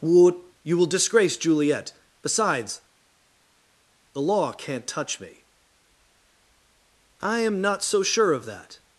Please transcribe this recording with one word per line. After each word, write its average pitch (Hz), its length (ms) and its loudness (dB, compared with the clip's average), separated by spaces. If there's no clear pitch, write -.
what 175 360 6
"You 160 140 -2
will 175 100 4
disgrace 185 500 2
Juliet. 147 560 0
Besides, 147 580 -2
the 139 80 -8
law 165 300 0
can't 123 360 -10
touch - 320 -8
me." - 260 -20
"I 226 180 -2
am 214 220 -2
not 196 220 -2
so 202 180 0
sure 190 320 2
of 113 120 -6
that. 101 340 -18